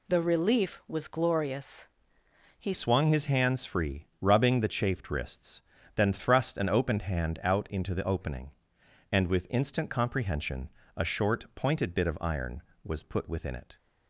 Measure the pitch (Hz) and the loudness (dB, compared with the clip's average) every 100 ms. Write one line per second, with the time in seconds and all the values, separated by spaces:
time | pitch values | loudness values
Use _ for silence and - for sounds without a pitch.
0 | - 180 170 170 180 247 190 - - 156 | 0 0 2 2 2 2 0 -4 -8 -6
1 | 151 - 170 160 147 135 - - - _ | -6 -2 2 2 0 -6 -8 -16 -20 _
2 | _ _ _ _ _ _ 101 95 - 120 | _ _ _ _ _ _ -4 -2 4 4
3 | 151 156 143 135 127 127 - 92 76 69 | 6 4 2 2 2 0 -2 -2 -2 -4
4 | - _ 95 107 123 127 107 - 98 90 | -12 _ 4 6 6 4 0 0 -2 -2
5 | - 71 60 - - - _ _ - - | -4 -4 -4 -10 -12 -14 _ _ -8 0
6 | 101 98 - 127 - - 98 107 131 104 | 0 2 2 2 2 -2 2 2 2 -2
7 | 95 87 82 82 90 98 - 101 90 87 | -2 -2 -2 -2 0 0 0 -4 -4 -4
8 | 95 92 82 67 67 _ _ _ _ - | -2 -2 -4 -8 -10 _ _ _ _ -20
9 | _ 98 90 90 - 120 143 - 156 - | _ 0 2 0 0 -2 0 -4 -4 -2
10 | 120 135 101 76 - 65 65 - _ - | -2 -2 -2 -2 -4 -6 -8 -14 _ -6
11 | - - 104 117 - - 131 156 101 87 | -4 0 0 0 -4 -4 -2 0 -2 0
12 | 85 76 85 76 64 62 - _ 101 76 | 0 0 -4 -2 -4 -8 -14 _ -8 -8
13 | - 101 - 82 71 62 - - _ _ | -4 -4 -2 -6 -6 -8 -12 -20 _ _